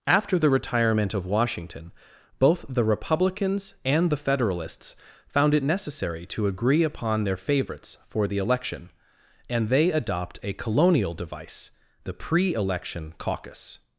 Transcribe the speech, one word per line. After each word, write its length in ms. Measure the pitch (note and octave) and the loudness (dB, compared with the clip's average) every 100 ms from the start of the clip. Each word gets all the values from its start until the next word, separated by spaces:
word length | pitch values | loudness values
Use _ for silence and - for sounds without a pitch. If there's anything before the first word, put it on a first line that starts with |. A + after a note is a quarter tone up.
| - | 2
After 320 | F3+ - F3+ | 0 2 2
the 100 | D3+ | 4
retirement 640 | C3 - A#2+ A2+ G#2+ G2+ | 2 2 2 4 4 2
of 140 | G2+ F#2 | -2 0
Washington, 640 | G#2 A#2 - E2 - E2+ - - - _ _ | 0 0 -2 -8 -12 -14 -18 -20 -20 _ _
both 260 | C#3 F3+ - | 4 4 -2
the 160 | B2+ | 0
Republicans 920 | A2 G#2 - D#3+ F#3 F#3 F#3+ G3 - - | 2 0 0 2 2 0 -2 -2 -6 -6
and 240 | C3 D3+ F3 | 0 2 2
the 80 | D3 | 0
Federalists 800 | - C#3 A2+ F2 D#2+ - - - - - _ | 0 2 2 0 -4 -8 -12 -16 -20 -20 _
found 260 | C#3+ D3 | 2 4
it 80 | D3 | 4
necessary 640 | C#3 F#3+ - - F2+ E2 | 2 -2 -4 -4 -4 -4
to 220 | F2 - G2+ | -6 -2 -2
agree 340 | F#2 A#2 D3+ | 2 2 2
upon 420 | D#3 - A2+ A2 | 2 -2 -2 0
their 140 | G2+ F#2+ | 0 0
favorites 640 | - C#3+ A2 D2 - - | 0 0 0 -8 -12 -16
for 240 | _ A2 G2+ | _ -2 0
the 120 | G2 | 0
election, 500 | G2 B2 - D2+ F2 _ _ _ _ _ - | 0 0 -2 -10 -12 _ _ _ _ _ -4
and 220 | A#2+ A2 | -2 2
they 220 | C3+ E3 | 2 2
adopt 480 | D#3 A2+ F2+ F2+ - | 0 -2 -4 -4 -6
a 120 | G#2 | -8
colonial 600 | - - A2+ F3+ D#3+ F2+ | -6 -2 2 4 4 0
device 560 | D#2+ E2+ D#2 D#2 - - _ _ _ - | -4 -8 -8 -10 -12 -12 _ _ _ -10
the 80 | |
pre 400 | - - E3+ F#3+ | -10 -2 0 2
election 600 | A2+ F#2+ F2+ - E2+ D#2+ - | 0 0 -2 -4 -8 -10 -6
caucus. 640 | - E2 - - - - _ | -4 -4 -8 -12 -12 -14 _